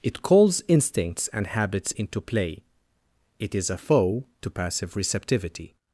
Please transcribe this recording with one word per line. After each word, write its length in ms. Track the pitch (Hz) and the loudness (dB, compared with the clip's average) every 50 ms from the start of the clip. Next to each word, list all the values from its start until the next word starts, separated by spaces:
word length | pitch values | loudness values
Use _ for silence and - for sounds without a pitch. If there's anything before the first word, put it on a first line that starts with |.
| - | -4
It 200 | 120 - - - | -4 -6 -4 2
calls 400 | - 180 202 214 202 180 - - | 6 6 8 8 6 4 0 2
instincts 600 | - 170 151 139 - - 113 85 85 87 - - - | 4 4 4 4 2 -2 -2 -2 -2 -4 -6 -8 -6
and 140 | - 110 101 | -4 -4 -6
habits 460 | - - 110 107 98 98 98 - - | -2 0 -2 0 0 -2 -4 -4 -4
into 320 | - - 107 - - 107 | -6 -6 -6 -4 -6 -8
play; 420 | - - 117 110 92 82 80 - _ _ _ _ _ _ _ _ _ _ _ _ _ _ _ | -6 -2 -2 -2 -2 -2 -6 -12 _ _ _ _ _ _ _ _ _ _ _ _ _ _ _
it 160 | _ 117 101 - | _ -8 -4 -2
is 160 | 101 90 - | -4 -2 -2
a 80 | 95 | -6
foe 500 | - - - 160 131 95 92 104 127 135 _ _ _ | -6 0 2 2 4 4 2 -2 -4 -6 _ _ _
to 80 | - 107 | -12 -10
passive 460 | - - 90 87 - - 101 90 - | -6 -6 -6 -6 -6 -6 -8 -6 -6
receptivity. 800 | 104 95 - - 101 - - 135 110 90 85 _ - 82 - _ _ _ _ | -6 -4 -4 -4 -6 -2 -2 -2 -2 -2 -6 _ -12 -18 -18 _ _ _ _